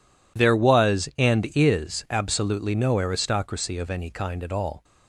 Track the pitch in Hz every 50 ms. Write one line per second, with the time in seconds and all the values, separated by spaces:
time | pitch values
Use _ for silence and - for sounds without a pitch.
0 | _ _ _ _ _ _ _ 117 117 117 117 110 110 127 131 120 110 104 101 95
1 | 90 - _ - 127 120 117 110 98 - - 143 151 151 107 82 78 78 - -
2 | - _ 117 110 104 98 - - 107 101 104 101 104 104 104 107 123 131 123 101
3 | 90 90 92 - - - 113 101 95 - 95 90 - - 90 87 87 85 95 90
4 | 85 82 - - 101 90 87 90 87 85 95 101 98 80 - - _ _ _ _
5 | _